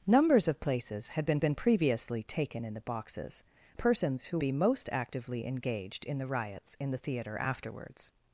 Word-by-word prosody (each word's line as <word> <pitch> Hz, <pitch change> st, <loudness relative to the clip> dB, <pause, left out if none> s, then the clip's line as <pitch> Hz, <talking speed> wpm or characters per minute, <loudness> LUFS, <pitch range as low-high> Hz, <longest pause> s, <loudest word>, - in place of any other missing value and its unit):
Numbers 260 Hz, -, +8 dB
of 155 Hz, -2 st, +1 dB
places 120 Hz, -5 st, -1 dB
had 155 Hz, -1 st, -2 dB
been 155 Hz, -2 st, +2 dB
been 155 Hz, -2 st, +3 dB
previously 130 Hz, -, +2 dB
taken 130 Hz, -2 st, -2 dB
in 110 Hz, -2 st, -7 dB
the 110 Hz, -, -9 dB
boxes, 115 Hz, -1 st, -5 dB, 0.3 s
persons 155 Hz, -, +2 dB
who 170 Hz, -, -2 dB
be 140 Hz, -4 st, 0 dB
most 210 Hz, -, +3 dB
actively 125 Hz, -1 st, -4 dB
engaged 120 Hz, -6 st, -4 dB
in 145 Hz, -2 st, -4 dB
the 135 Hz, -, -4 dB
riots 115 Hz, -7 st, -3 dB
in 140 Hz, -1 st, -3 dB
the 130 Hz, -, -2 dB
theatre 120 Hz, -5 st, -5 dB
afterwards. 130 Hz, -2 st, -5 dB
130 Hz, 175 wpm, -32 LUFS, 115-155 Hz, 0.3 s, Numbers